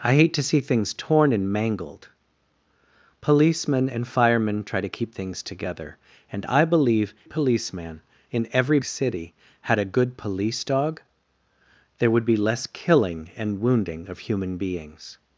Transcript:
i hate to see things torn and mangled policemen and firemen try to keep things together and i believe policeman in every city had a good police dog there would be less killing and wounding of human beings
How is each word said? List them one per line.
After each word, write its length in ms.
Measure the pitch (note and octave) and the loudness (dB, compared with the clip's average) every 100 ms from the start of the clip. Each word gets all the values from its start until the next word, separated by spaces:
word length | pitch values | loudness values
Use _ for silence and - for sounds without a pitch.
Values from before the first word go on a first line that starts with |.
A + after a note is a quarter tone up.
i 120 | A#2+ | 4
hate 180 | C#3 D#3+ | 4 4
to 100 | - | 2
see 180 | C#3 D3+ | 0 0
things 340 | C3 A#2+ G2+ | 2 0 0
torn 360 | - - D#3 D3+ | -6 0 4 4
and 200 | A2 G2 | 2 0
mangled 560 | G#2 A2+ G2 D#2 F#2+ - _ _ _ _ _ _ _ _ _ _ _ | -2 -2 -2 -6 -14 -20 _ _ _ _ _ _ _ _ _ _ _
policemen 680 | - D3 D#3 E3 - C3 C3 | 2 4 4 2 0 0 0
and 200 | A#2 B2 | -2 -4
firemen 560 | - A#2+ A#2 G#2+ G#2 | 2 4 4 2 -2
try 180 | G#2 G2 | -4 -4
to 80 | G2 | -4
keep 240 | - A2+ | -6 -6
things 300 | - F#2+ F#2 | -6 -8 -8
together 560 | - F2 F#2 F2 D2+ - _ _ _ | -12 -8 -8 -8 -12 -14 _ _ _
and 120 | G2+ - | -8 0
i 180 | C3+ | 2
believe 480 | D#3+ E3 C3 A2 G2+ _ | 2 2 4 2 0 _
policeman 760 | _ D#3+ C#3 A#2 - F2+ E2 D#2+ _ _ _ | _ -2 0 0 -2 -10 -10 -12 _ _ _
in 160 | B2 A2+ | -4 0
every 260 | C3 B2+ D3+ | 0 2 2
city 500 | B2+ - C3 F#2 E2 _ _ _ | 0 -4 -4 -4 -10 _ _ _
had 160 | - A2 | 0 2
a 60 | |
good 320 | G2 B2 B2 B2+ | 2 0 0 -2
police 480 | G#2+ F#2+ G#2+ - | -6 -2 -4 -4
dog 360 | - C3+ D3+ D#3+ _ _ _ _ _ _ _ _ _ _ | -2 -2 -2 -6 _ _ _ _ _ _ _ _ _ _
there 100 | A#2 | 2
would 160 | A#2 A#2 | 2 2
be 100 | A2 | 2
less 300 | G#2 A#2 - | 2 -2 -8
killing 640 | - - D#3+ F#2+ E2 E2 - | -8 2 4 4 -4 -10 -8
and 240 | G#2+ G2 | -6 -2
wounding 500 | A#2 B2 F2 D#2+ F#2+ | 2 2 0 -6 -10
of 80 | F2+ | -12
human 380 | - G2+ F#2 F2+ | -4 -4 -2 -4
beings 600 | F#2+ F2 D2+ D#2+ - - _ | -4 -6 -10 -18 -20 -20 _